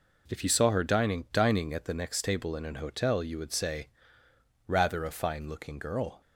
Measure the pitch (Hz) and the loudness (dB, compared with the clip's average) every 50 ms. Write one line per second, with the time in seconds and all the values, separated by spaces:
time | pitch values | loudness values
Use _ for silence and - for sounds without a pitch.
0 | _ _ _ _ _ - 113 - - 95 - - 117 117 107 92 87 80 101 107 | _ _ _ _ _ -10 -8 -4 0 0 4 6 6 6 6 2 2 4 2 2
1 | 117 107 92 85 82 _ - 104 107 117 110 92 82 78 76 80 - - 85 82 | 4 2 0 -2 -6 _ 2 4 4 6 4 2 0 -2 -6 -6 -4 -4 -4 -4
2 | 87 - - - - 101 98 90 82 82 80 78 80 78 76 69 76 73 - - | -4 -4 -6 -4 -2 0 -2 0 -2 -4 -4 -4 -6 -8 -6 -6 -8 -8 -4 -2
3 | - 127 117 90 85 82 82 80 78 76 - - - 82 76 76 73 _ _ _ | 0 2 2 0 0 -2 -4 -6 -6 -4 -4 -2 -2 -2 -2 -4 -8 _ _ _
4 | _ - - _ _ _ _ _ _ _ _ _ _ - 92 92 90 87 - 85 | _ -20 -20 _ _ _ _ _ _ _ _ _ _ 0 4 4 4 4 2 -2
5 | 80 80 - - - 85 78 76 76 73 78 - - - 76 71 - 73 92 127 | -4 -6 -4 -2 -2 -2 -2 -4 -6 -8 -10 -10 -10 -12 -10 -8 -8 -4 -4 -4
6 | 117 82 - - _ _ _ | -4 -4 -8 -14 _ _ _